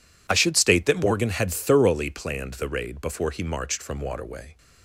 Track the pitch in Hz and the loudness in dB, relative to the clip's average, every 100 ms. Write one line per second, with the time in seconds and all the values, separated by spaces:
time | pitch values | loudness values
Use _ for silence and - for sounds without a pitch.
0 | _ _ - 95 170 160 - 90 110 180 | _ _ -2 2 4 4 4 4 4 2
1 | 104 107 107 92 92 - - 139 110 76 | 2 2 0 0 -2 -2 4 6 6 4
2 | 71 - 82 71 65 64 71 67 60 69 | -2 -6 -6 -6 -6 -6 -4 -4 -6 -8
3 | - - 80 - 82 71 62 - - 69 | -8 -4 -4 -2 -4 -4 -6 -8 -6 -6
4 | 69 60 58 62 76 - _ _ | -6 -6 -10 -12 -14 -20 _ _